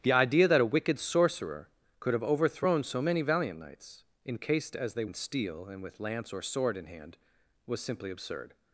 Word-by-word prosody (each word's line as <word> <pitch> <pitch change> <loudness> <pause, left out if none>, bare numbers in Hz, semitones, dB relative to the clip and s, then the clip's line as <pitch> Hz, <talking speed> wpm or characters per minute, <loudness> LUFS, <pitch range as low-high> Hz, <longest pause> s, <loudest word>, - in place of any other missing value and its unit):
The 130 - +4
idea 130 +8 +7
that 170 - +7
a - - +6
wicked 155 +3 +1
sorcerer 170 -2 +1 0.3
could 125 - -1
have 120 - 0
overthrown 160 +1 +2
so 125 0 -4
many 170 +2 +1
valiant 155 - 0
knights, 75 -3 -17 0.2
encased 150 +5 -2
as 110 - -5
they 115 0 -3
in 105 - -10
steel 90 - -5
and 95 -1 -12
with 95 - -13
lance 110 0 -6
or 95 -2 -7
sword 125 -3 -1
in 95 - -10
hand, 80 -1 -16 0.5
was - - -4
simply 95 -1 -6
absurd. 90 - -9
125 Hz, 190 wpm, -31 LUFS, 100-155 Hz, 0.5 s, idea